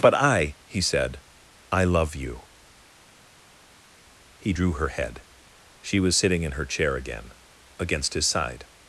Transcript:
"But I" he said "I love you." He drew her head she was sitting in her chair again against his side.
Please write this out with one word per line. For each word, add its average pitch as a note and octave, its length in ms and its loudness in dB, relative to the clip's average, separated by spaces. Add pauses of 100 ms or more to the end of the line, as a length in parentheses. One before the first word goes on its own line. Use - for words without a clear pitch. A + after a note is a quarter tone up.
"But B2+ 120 8
I" G2+ 420 2 (100)
he G2+ 160 -4
said C2 400 -2 (500)
"I F#2 120 4
love E2+ 320 2
you." A#1+ 300 -10 (1900)
He G2+ 140 0
drew F2+ 220 2
her D2 160 -2
head A#1+ 340 -6 (640)
she G2 140 0
was F#2 180 2
sitting F2+ 240 2
in D#2 120 -4
her C#2+ 120 -6
chair C#2 320 -2
again B1 380 -12 (440)
against F2 360 -4
his D2 120 0
side. B1 380 -4 (240)